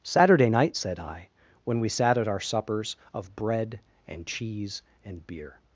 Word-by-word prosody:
"Saturday 175 -9 +7
night," 135 +9 +3
said 90 -3 -4
I, 85 +2 -13 0.3
when 120 -1 -2
we 110 -1 -1
sat 120 +1 +3
at 115 -2 0
our 100 -2 -2
suppers 110 0 -3 0.2
of 95 +1 -11
bread 110 +1 -3 0.3
and 85 +2 -13
cheese 105 -3 -7 0.2
and 90 -6 -15
beer. 80 -4 -15
110 Hz, 165 wpm, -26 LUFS, 90-115 Hz, 0.3 s, Saturday